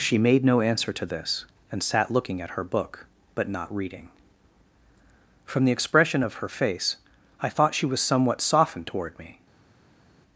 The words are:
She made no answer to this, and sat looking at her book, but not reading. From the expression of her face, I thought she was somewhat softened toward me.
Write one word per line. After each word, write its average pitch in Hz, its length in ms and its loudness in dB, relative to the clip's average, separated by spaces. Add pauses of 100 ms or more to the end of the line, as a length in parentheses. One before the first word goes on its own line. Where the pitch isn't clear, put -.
She - 160 2
made 123 260 4
no 127 180 4
answer 110 320 0
to - 120 -6
this, 85 400 -6 (260)
and 101 120 -4
sat 110 260 0
looking 113 320 -2
at - 160 -8
her 92 60 -4
book, 92 420 -4 (300)
but 104 120 -2
not 90 260 -6
reading. 92 360 -8 (1400)
From 131 200 0
the 127 60 4
expression 151 520 2
of 110 140 -4
her 101 120 -8
face, - 480 -4 (460)
I 127 80 -4
thought 151 240 2
she - 100 -2
was 131 160 -2
somewhat 127 400 2
softened 151 460 2
toward 85 320 -8
me. 82 220 -20 (960)